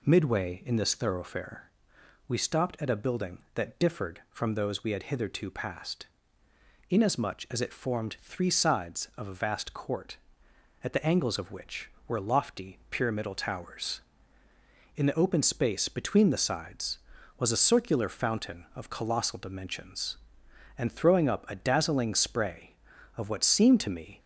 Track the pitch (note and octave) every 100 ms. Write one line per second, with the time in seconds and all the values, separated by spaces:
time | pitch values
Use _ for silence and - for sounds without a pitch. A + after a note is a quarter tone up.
0 | - F3 D3 G#2+ F2+ F2+ B2+ A2+ G2+ -
1 | A#2 F#2 E2 F#2 - - - _ _ -
2 | - _ - A#2+ - D#3+ F3+ - C3+ G#2+
3 | B2+ A#2+ F#2+ F2+ _ - A2+ - F3 -
4 | F2+ E2+ - - A2+ G#2+ G#2 G2+ A2 G2
5 | - C3 G#2 - G2 - G#2+ D#2+ - -
6 | - _ _ _ _ _ _ _ _ F#3
7 | G#3+ - G#2 - - A#2 B2 - C3 A#2+
8 | A2 - - - F#3 - E3 A#2 F2 -
9 | - - G2+ F#2 G#2+ G#2 - - - A#2
10 | - - _ _ _ _ _ _ B2 -
11 | D#3 F3 B2+ G2+ F#2 F#2+ - - - -
12 | - A2+ G2 C3+ - - F#2+ - - -
13 | B2 G#2+ G#2 G2 - F#2 F2 - - -
14 | _ _ _ _ _ _ _ _ _ -
15 | C#3+ D#3+ D#3+ E3 - - B2+ F#2 - -
16 | - G3+ G#3 G#2+ - F2 E2 - - -
17 | - - - - A#2 A2+ - A#3+ A#3 C#3
18 | G2+ - A#2 G2+ - E2+ - - - -
19 | A2+ A#2 - G#2 F#2 F#2+ F#2+ - - -
20 | - - - - - - - - A#2+ -
21 | E3 F#3 D3 G#2 - G2+ - C#3 D#3 C#3
22 | A#2 G#2 - A#2+ G2+ E2+ - _ - -
23 | - - G#2 G#2+ - - A#3 B3 - E2+
24 | D#2+ -